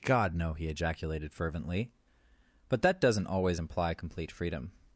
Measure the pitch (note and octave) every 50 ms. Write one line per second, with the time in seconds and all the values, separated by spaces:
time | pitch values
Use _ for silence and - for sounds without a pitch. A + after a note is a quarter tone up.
0 | - - C3 A#2+ G#2 F#2 E2 E2+ E2 E2 D#2 D#2 E2 D#2+ D#2 D2 E2+ E2 D#2+ -
1 | - D#2 D#2 D#2 D2+ D2+ - - E2+ D#2+ D2+ E2 - E2 F2 G2 A#2+ B2 _ _
2 | _ _ _ _ _ _ - _ _ _ _ _ _ _ C3 A#2 - F3+ F#3+ F#3
3 | - B2+ G#2+ G#2 F2+ - F#2+ F#2+ F#2 F#2 F2 E2 E2 D#2+ - F2+ F2 E2+ E2 -
4 | - D#2+ - - E2 - - - F2 E2+ E2 D2+ C#2+ F#2+ - - - - _